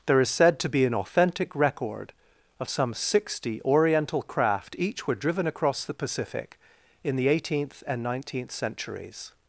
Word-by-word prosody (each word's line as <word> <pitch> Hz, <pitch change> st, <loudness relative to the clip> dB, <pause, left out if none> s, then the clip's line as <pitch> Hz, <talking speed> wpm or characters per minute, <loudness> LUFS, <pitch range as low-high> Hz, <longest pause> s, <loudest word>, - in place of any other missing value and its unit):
There 135 Hz, -3 st, +6 dB
is 130 Hz, -, +3 dB
said 170 Hz, 0 st, +6 dB
to -, -, -1 dB
be 135 Hz, -3 st, +4 dB
an 120 Hz, -2 st, 0 dB
authentic 180 Hz, +6 st, +1 dB
record 145 Hz, -1 st, -1 dB, 0.5 s
of -, -, -5 dB
some 125 Hz, -4 st, 0 dB
sixty 120 Hz, -, -1 dB
oriental 155 Hz, +1 st, +3 dB
craft 100 Hz, -1 st, -1 dB
each 190 Hz, +7 st, -3 dB
were -, -, +1 dB
driven 165 Hz, +4 st, -1 dB
across 145 Hz, -4 st, 0 dB
the -, -, -7 dB
Pacific -, -, -6 dB, 0.5 s
in 135 Hz, -, -1 dB
the 130 Hz, +1 st, +2 dB
eighteenth 145 Hz, -2 st, -1 dB
and 120 Hz, -, -3 dB
nineteenth 125 Hz, +1 st, -5 dB
centuries. -, -, -7 dB
145 Hz, 160 wpm, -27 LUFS, 130-165 Hz, 0.5 s, There